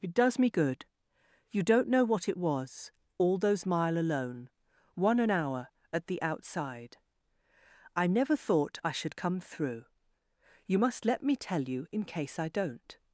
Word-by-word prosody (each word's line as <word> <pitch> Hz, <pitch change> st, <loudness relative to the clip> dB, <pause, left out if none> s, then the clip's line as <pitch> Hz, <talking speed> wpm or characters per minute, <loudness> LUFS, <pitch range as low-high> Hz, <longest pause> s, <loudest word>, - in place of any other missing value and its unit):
"'It 180 Hz, -3 st, -7 dB
does 245 Hz, +4 st, +4 dB
me 250 Hz, -1 st, +6 dB
good. 150 Hz, -, 0 dB, 0.7 s
You 200 Hz, -, +1 dB
don't 225 Hz, +7 st, +5 dB
know 255 Hz, 0 st, +6 dB
what 225 Hz, -6 st, 0 dB
it 195 Hz, -, -1 dB
was, 140 Hz, -7 st, -3 dB, 0.3 s
all 185 Hz, +1 st, +4 dB
those 205 Hz, -1 st, +2 dB
mile 170 Hz, -2 st, +1 dB
alone, 130 Hz, -6 st, -2 dB, 0.4 s
one 215 Hz, +6 st, +3 dB
an 230 Hz, -2 st, +3 dB
hour 135 Hz, -9 st, 0 dB, 0.2 s
at 165 Hz, 0 st, -3 dB
the 180 Hz, -2 st, -4 dB
outside! 135 Hz, -6 st, -5 dB, 1.0 s
I 175 Hz, 0 st, +3 dB
never 265 Hz, -, +3 dB
thought 150 Hz, -, +1 dB
I 165 Hz, -, 0 dB
should 160 Hz, +1 st, -5 dB
come 180 Hz, +1 st, -2 dB
through. 135 Hz, -9 st, -6 dB, 0.8 s
You 190 Hz, +1 st, +3 dB
must 245 Hz, 0 st, +1 dB
let 245 Hz, +4 st, +1 dB
me 280 Hz, 0 st, +2 dB
tell 180 Hz, -, -3 dB
you 130 Hz, +3 st, -5 dB
in 215 Hz, 0 st, -2 dB
case 165 Hz, -2 st, -5 dB
I 160 Hz, -1 st, -2 dB
don't!' 160 Hz, -8 st, -5 dB
175 Hz, 170 wpm, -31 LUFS, 145-210 Hz, 1.0 s, me